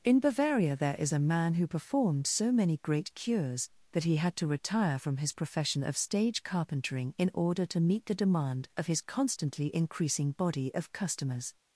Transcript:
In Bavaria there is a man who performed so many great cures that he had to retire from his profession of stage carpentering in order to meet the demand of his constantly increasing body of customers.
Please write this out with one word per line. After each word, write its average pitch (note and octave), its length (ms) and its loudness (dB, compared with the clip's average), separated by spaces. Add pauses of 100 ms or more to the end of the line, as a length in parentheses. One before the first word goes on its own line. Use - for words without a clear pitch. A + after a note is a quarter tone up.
In B3+ 160 6
Bavaria B3+ 560 2
there C#3+ 220 0
is D3 160 0
a D3+ 60 2
man E3 340 2
who E3+ 140 2
performed D#3+ 580 0
so A3+ 260 0
many F#3 260 2
great D3+ 360 -2
cures C#3 560 -2 (220)
that E3 120 0
he E3 120 4
had E3 220 0
to E3 100 -2
retire D3+ 500 0
from C#3 200 -2
his C#3+ 140 -2
profession D3 520 -2
of C#3+ 120 -2
stage A3 460 -2
carpentering C3+ 800 -4
in F3+ 160 2
order F3 320 0
to E3+ 120 -2
meet F3+ 280 2
the G#3 80 -2
demand D3 600 0
of E3 120 -4
his E3 120 0
constantly D3+ 760 -2
increasing D#3 560 0
body C#3 420 -2
of - 180 -4
customers. C3 600 -4 (220)